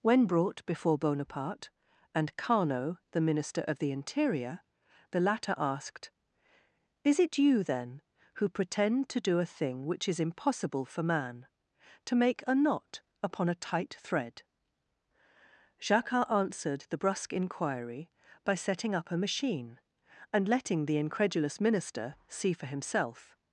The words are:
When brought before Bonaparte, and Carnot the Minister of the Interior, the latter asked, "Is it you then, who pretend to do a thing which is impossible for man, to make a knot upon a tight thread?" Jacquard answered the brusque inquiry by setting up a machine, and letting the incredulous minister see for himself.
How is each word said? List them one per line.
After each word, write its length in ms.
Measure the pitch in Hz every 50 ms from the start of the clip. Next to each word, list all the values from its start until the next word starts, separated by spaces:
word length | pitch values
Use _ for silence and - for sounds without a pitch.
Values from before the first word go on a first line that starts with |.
When 240 | - 226 240 262 247
brought 400 | 180 175 170 175 202 - - -
before 320 | - 170 - - 170 156
Bonaparte, 720 | 143 - 151 147 143 139 - - 143 135 131 98 - - - _ _ _ _ _ _ _ _ -
and 200 | 160 156 147 _
Carnot 640 | - - - 240 214 180 147 135 123 127 151 180 - _ _
the 100 | - 170
Minister 400 | 160 160 151 151 151 - - 170 -
of 100 | - 147
the 140 | _ 156 143
Interior, 720 | 135 135 135 - - 285 302 277 185 135 123 123 160 - _ _ _ _ _ _ _ - _ _
the 80 | - 180
latter 340 | 175 196 214 - - 202 190 -
asked, 500 | 156 139 135 139 - - _ - - - _ _ _ _ _ _ _ _ _ _ _ _ _ _ _ _ _ _ _
"Is 160 | 285 285 -
it 180 | 359 311 -
you 260 | - 277 285 269 220 175
then, 380 | - 135 127 123 123 123 139 _ _ _ _ _ _ _
who 140 | - 208 190
pretend 600 | _ - 190 - - - 202 214 226 269 269 -
to 120 | - 254
do 160 | - 196 175
a 80 | 175 175
thing 400 | - - - 160 131 127 127 135
which 240 | 151 - - - 202
is 100 | 175 -
impossible 680 | 160 165 165 - - 285 247 - - 151 - 135 131
for 180 | - - - 165
man, 420 | 170 170 151 135 123 120 120 127 _ _ _ _ _ _ _ - - - _ _
to 100 | - 254
make 280 | 240 240 247 247 - -
a 80 | - 262
knot 460 | 269 294 302 208 - _ _ - - _ _ _ _
upon 260 | - 180 - - 180
a 140 | 170 175 _
tight 320 | - - - 165 - - -
thread?" 480 | - - - 190 151 120 117 _ - _ _ _ _ _ _ _ _ _ _ _ _ _ _ _ _ _ _ _ _ - - - _ _ _ _
Jacquard 540 | _ - - 208 226 233 - 151 - - -
answered 560 | 226 202 196 - - - - 156 139 139 - _
the 80 | 170
brusque 380 | 151 - 196 190 - - -
inquiry 760 | - 185 185 180 - - 175 147 135 123 120 120 120 135 165 _ _ _ _ - - _ _
by 100 | - 196
setting 400 | 180 - - 190 - - 226 196
up 160 | 170 - -
a 60 | 175
machine, 640 | 170 202 190 - - 285 269 214 135 120 117 117 _ _ _ _ _ _ _ - - - _
and 140 | - 208 196
letting 380 | 196 233 160 - - 196 160 151
the 140 | 143 151 151
incredulous 600 | 151 156 - - 208 196 - 175 147 147 - -
minister 540 | 208 226 220 185 - - - 123 107 127 147 - _ _
see 240 | - - - 190
for 140 | 170 - -
himself. 680 | 127 143 139 - - - 208 151 117 117 - - - _ _ _ _